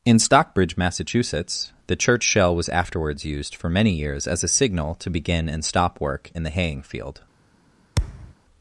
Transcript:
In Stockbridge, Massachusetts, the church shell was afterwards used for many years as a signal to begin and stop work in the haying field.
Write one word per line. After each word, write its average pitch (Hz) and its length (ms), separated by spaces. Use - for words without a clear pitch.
In 117 140
Stockbridge, 110 600
Massachusetts, 90 960
the 90 100
church 120 280
shell 90 320
was 85 140
afterwards 78 540
used 71 300
for - 160
many 101 220
years 73 340
as - 180
a 92 40
signal 85 480
to - 160
begin 82 360
and 78 160
stop - 380
work 71 320
in 82 120
the 76 60
haying 78 320
field. - 380